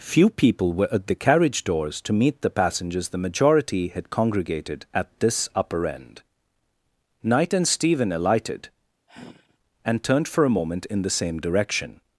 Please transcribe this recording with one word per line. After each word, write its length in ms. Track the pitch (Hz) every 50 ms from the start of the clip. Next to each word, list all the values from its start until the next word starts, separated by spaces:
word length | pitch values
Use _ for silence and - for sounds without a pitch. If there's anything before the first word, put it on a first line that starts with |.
Few 300 | - - - 151 180 220
people 420 | - - - 120 101 - 98 87 85
were 180 | 87 101 -
at 140 | - 101 92
the 100 | - 95
carriage 480 | _ - - 143 170 175 151 - - -
doors 380 | 101 87 78 78 76 - -
to 120 | _ - 107
meet 280 | 104 120 147 - _
the 80 | - -
passengers 600 | - - 92 87 - - 90 87 87 92 87 -
the 200 | - 90 90 92
majority 600 | 87 - 135 143 156 156 139 - - 92 87 87
had 200 | - 90 - _
congregated 800 | - - 113 117 101 101 85 - 82 78 76 - 76 69 - _ -
at 120 | 95 90 _ _ _
this 280 | 110 113 - - - - _
upper 320 | - - _ 95 85 85
end. 380 | 80 69 65 64 58 57 - _ _ _ _ _ _ _ _ _ _ _ _ _ _ _ _ _ _ _ _
Knight 320 | - 113 120 135 170 - -
and 140 | 185 175
Stephen 440 | - - - - 165 170 135 120 98
alighted, 580 | 85 82 85 92 110 113 - - - - - - _ _ _ _ _ _ _ _ - - - - - - _ _ _ _ _ _ _ _ _
and 180 | 113 117 110
turned 240 | - - 131 143 160
for 180 | - - - 151
a 120 | 131 113
moment 320 | 90 82 80 85 90 -
in 160 | - 104 101
the 80 | 92 95
same 280 | - - 98 85 82 82
direction. 640 | 80 85 85 101 104 - - - 76 62 - - _ _ _